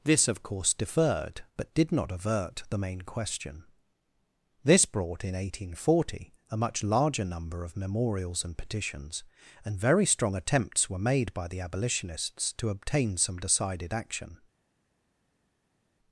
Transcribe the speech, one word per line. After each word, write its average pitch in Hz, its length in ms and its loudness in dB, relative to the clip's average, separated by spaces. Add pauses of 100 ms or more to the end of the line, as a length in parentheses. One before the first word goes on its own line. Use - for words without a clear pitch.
This 151 240 6
of 110 140 -2
course 95 320 -2
deferred, 113 680 0 (140)
but - 180 -6
did 160 180 4
not 135 200 0
avert, 95 580 -2
the 110 80 0
main 95 240 -4
question. 82 640 -8 (960)
This 170 220 8
brought, 87 380 -4
in 95 120 -4
eighteen 92 400 -6
forty, - 560 2 (180)
a 110 80 -4
much 110 260 -2
larger 117 400 2
number 87 400 -6
of 85 140 -10
memorials 98 680 -2
and 87 140 -6
petitions; - 680 -6 (400)
and 104 140 -4
very 156 300 4
strong 101 260 2
attempts - 560 0
were 92 100 -4
made 123 360 2
by 87 120 -4
the 90 140 -8
abolitionists 90 920 -4
to - 160 -2
obtain 104 480 0
some 90 200 0
decided 92 560 0
action. - 480 -8 (1700)